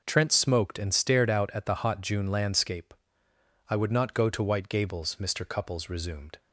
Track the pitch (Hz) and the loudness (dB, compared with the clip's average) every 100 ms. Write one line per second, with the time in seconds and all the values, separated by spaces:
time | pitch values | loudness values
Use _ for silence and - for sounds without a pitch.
0 | - 156 156 - - 123 101 - 101 - | 2 2 4 2 4 2 2 -2 -2 0
1 | - 127 113 107 101 107 - 98 113 98 | 2 4 4 2 0 -4 -4 -2 -2 -2
2 | 92 104 98 104 104 98 - 87 - - | -2 -2 0 0 0 0 -2 -6 -10 -20
3 | _ _ _ _ _ _ - 107 104 120 | _ _ _ _ _ _ -2 0 2 2
4 | 127 - 113 - 101 104 95 107 101 90 | 0 2 2 2 0 0 0 -2 0 -4
5 | 80 - 95 - 92 - 95 87 - 87 | -8 -6 -6 -4 -4 -4 -4 -8 -6 -6
6 | 85 76 76 - _ | -6 -8 -14 -20 _